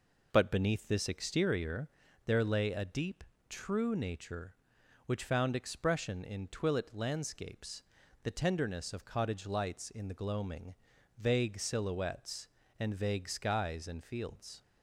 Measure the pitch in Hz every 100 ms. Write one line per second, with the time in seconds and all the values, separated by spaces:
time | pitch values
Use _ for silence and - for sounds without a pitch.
0 | _ _ _ 110 95 95 98 110 - 104
1 | - - - 156 190 98 80 90 147 _
2 | _ _ - 113 107 107 104 95 98 -
3 | 175 - - _ _ - - 208 233 214
4 | 95 87 - 87 90 - _ _ _ -
5 | - 127 - 127 127 123 - - 165 165
6 | - 90 92 101 95 - 160 139 - 107
7 | 117 151 151 - 95 - - - _ -
8 | - - 120 - 165 180 120 90 - 95
9 | - 120 113 101 98 104 98 87 - -
10 | 98 92 101 104 98 82 87 90 _ _
11 | _ - 113 123 120 98 - 117 98 90
12 | 90 - - - - _ _ _ 110 98
13 | 104 101 90 - 107 107 90 80 82 85
14 | - 120 104 - - - _ _